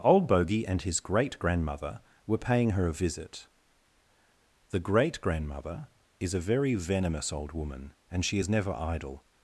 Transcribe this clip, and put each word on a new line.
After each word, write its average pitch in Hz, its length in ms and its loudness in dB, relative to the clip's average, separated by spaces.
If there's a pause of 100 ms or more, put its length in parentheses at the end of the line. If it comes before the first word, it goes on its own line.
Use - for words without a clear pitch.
Old 170 240 6
Bogey 98 380 4
and 92 160 0
his 85 180 -2
great 113 380 0
grandmother 78 640 -2 (240)
were 110 140 0
paying 120 320 2
her 92 160 2
a 82 60 0
visit. 80 540 -6 (1200)
The 98 80 -2
great 110 420 0
grandmother 80 680 -4 (300)
is 92 140 -2
a 95 60 0
very 123 360 0
venomous 90 560 0
old 76 200 -6
woman, 73 420 -8 (160)
and 90 160 -2
she 101 140 0
is 90 100 0
never 101 240 0
idle. 71 520 -4 (200)